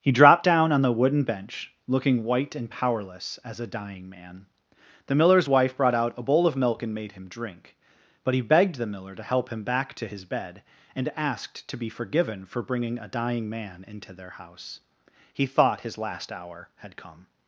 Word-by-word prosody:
He 140 Hz, -, +3 dB
dropped 145 Hz, +6 st, +10 dB
down 165 Hz, -3 st, +5 dB
on 140 Hz, -2 st, +4 dB
the 130 Hz, -2 st, +3 dB
wooden 130 Hz, +5 st, +3 dB
bench, 110 Hz, -3 st, -7 dB, 0.2 s
looking 130 Hz, -2 st, +1 dB
white 125 Hz, +4 st, -1 dB
and 115 Hz, -2 st, -7 dB
powerless 105 Hz, -7 st, -4 dB
as 115 Hz, -1 st, -11 dB
a 120 Hz, -, -6 dB
dying 100 Hz, -5 st, -10 dB
man; 90 Hz, +1 st, -18 dB, 0.6 s
the -, -, -2 dB
miller's 175 Hz, +3 st, +6 dB
wife 130 Hz, -2 st, +3 dB
brought 125 Hz, -3 st, +3 dB
out 115 Hz, 0 st, 0 dB
a 120 Hz, -, -8 dB
bowl 155 Hz, +8 st, +3 dB
of 160 Hz, -, +2 dB
milk 120 Hz, -3 st, -1 dB
and 110 Hz, -1 st, -5 dB
made 105 Hz, -2 st, -8 dB
him 95 Hz, -1 st, -16 dB
drink, 100 Hz, -2 st, -12 dB, 0.5 s
but 130 Hz, -, 0 dB
he 130 Hz, -, +2 dB
begged 160 Hz, -, +4 dB
the 120 Hz, -1 st, -4 dB
miller 95 Hz, -2 st, -10 dB
to -, -, -12 dB
help 125 Hz, -1 st, -1 dB
him 110 Hz, -2 st, -7 dB
back 130 Hz, +2 st, -2 dB
to 115 Hz, -, -7 dB
his 100 Hz, -2 st, -12 dB
bed, -, -, -8 dB, 0.3 s
and -, -, -3 dB
asked -, -, -5 dB
to -, -, -8 dB
be 115 Hz, -2 st, -6 dB
forgiven 115 Hz, -, -3 dB
for 120 Hz, +6 st, -6 dB
bringing 120 Hz, -2 st, -3 dB
a 105 Hz, -4 st, -12 dB
dying 120 Hz, 0 st, -3 dB
man 100 Hz, -5 st, -10 dB
into 105 Hz, -2 st, -14 dB
their 90 Hz, 0 st, -16 dB
house. 85 Hz, +1 st, -14 dB, 0.5 s
He 140 Hz, -, 0 dB
thought 130 Hz, -, +3 dB
his -, -, -9 dB
last -, -, -7 dB
hour 90 Hz, -1 st, -12 dB
had -, -, -17 dB
come. 85 Hz, +1 st, -18 dB
120 Hz, 205 wpm, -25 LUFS, 100-130 Hz, 0.6 s, dropped